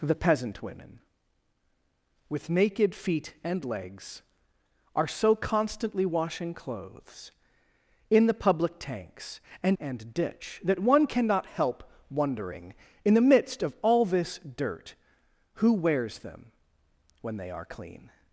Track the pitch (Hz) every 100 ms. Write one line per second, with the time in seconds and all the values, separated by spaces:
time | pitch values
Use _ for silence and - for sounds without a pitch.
0 | 147 151 175 147 123 - 101 - - -
1 | _ _ _ _ _ _ _ _ _ _
2 | _ _ _ 151 - 175 208 208 208 -
3 | - 160 - - 170 180 135 107 92 98
4 | - - _ _ _ _ _ _ _ -
5 | 156 - 220 220 - 214 220 - 214 196
6 | 185 165 165 - 170 170 - 110 92 -
7 | - - - _ _ _ _ _ _ _
8 | _ 220 226 226 202 160 170 - - 113
9 | - - - - _ - 185 190 147 123
10 | 113 139 165 - - - 175 190 214 285
11 | 302 247 226 196 - - 139 120 - -
12 | _ 139 143 113 92 87 87 - - _
13 | 208 220 254 262 165 - 175 - 220 240
14 | 214 180 170 - 147 123 127 85 - -
15 | _ _ _ _ _ - 226 214 165 143
16 | 113 - - 80 - _ _ _ _ _
17 | _ _ 113 110 90 85 82 - 87 85
18 | 98 _ _